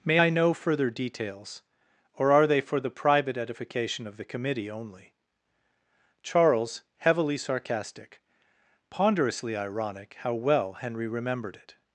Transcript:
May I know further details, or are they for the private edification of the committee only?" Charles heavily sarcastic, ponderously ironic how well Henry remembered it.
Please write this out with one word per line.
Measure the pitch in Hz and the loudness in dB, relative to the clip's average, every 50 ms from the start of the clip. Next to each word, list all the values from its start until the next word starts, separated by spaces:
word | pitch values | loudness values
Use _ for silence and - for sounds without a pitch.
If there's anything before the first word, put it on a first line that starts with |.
| _ | _
May | 160 156 | 2 4
I | 170 170 170 | 4 4 4
know | 165 165 165 170 160 | 4 4 4 2 2
further | - - 170 156 139 139 120 | 0 0 -2 0 2 0 -2
details, | 110 - 127 120 - - 117 101 98 101 104 - - - _ _ _ _ _ _ _ _ _ _ _ | -2 -4 -8 -8 -6 -6 -8 -8 -8 -12 -16 -18 -18 -18 _ _ _ _ _ _ _ _ _ _ _
or | - 131 139 | 0 4 6
are | 143 147 156 | 8 8 8
they | 151 147 139 | 6 4 2
for | 131 - 156 139 | 2 0 -4 -2
the | 127 127 | -4 -4
private | - - - 147 147 147 139 131 123 | -8 0 2 4 4 4 2 0 -4
edification | 127 117 117 117 - 120 _ - 127 117 107 - - 117 | -6 -6 -8 -8 -10 -12 _ -4 -4 -4 -4 -6 -8 -10
of | 104 101 | -12 -12
the | 107 98 | -12 -12
committee | - - 123 123 139 139 120 101 104 | -10 -8 -6 -4 -4 -4 -4 -6 -6
only?" | 107 110 117 107 92 92 95 _ _ _ _ _ _ _ _ _ _ _ _ _ _ _ _ _ _ _ _ _ _ _ | -8 -10 -12 -12 -16 -20 -20 _ _ _ _ _ _ _ _ _ _ _ _ _ _ _ _ _ _ _ _ _ _ _
Charles | _ - - 175 170 160 127 113 117 117 - - _ _ _ _ | _ -2 2 4 6 6 4 2 0 -4 -8 -14 _ _ _ _
heavily | - 165 160 170 160 147 147 | 2 2 4 4 0 -2 -2
sarcastic, | 139 - - 131 127 _ - 120 107 101 - _ 117 107 _ - _ _ _ _ _ _ _ _ _ _ _ _ _ _ _ | -4 -4 -4 -4 -4 _ -4 -4 -4 -4 -8 _ -18 -20 _ -20 _ _ _ _ _ _ _ _ _ _ _ _ _ _ _
ponderously | - - 190 214 214 175 143 117 - - - 117 107 | -2 2 2 2 4 2 0 0 0 -4 -6 -4 -4
ironic | 104 101 101 98 110 110 104 95 98 101 _ - - | -4 -4 -4 -4 -4 -4 -6 -6 -10 -14 _ -20 -8
how | - 123 120 | -6 -4 -4
well | 113 117 139 151 135 101 95 95 | -2 2 2 2 2 2 -2 -8
Henry | - - 120 113 113 117 110 | -10 -10 -8 -6 -6 -6 -6
remembered | 113 120 120 127 127 123 110 98 87 | -6 -6 -4 -4 -4 -4 -6 -10 -12
it. | - _ - - _ _ _ | -14 _ -20 -20 _ _ _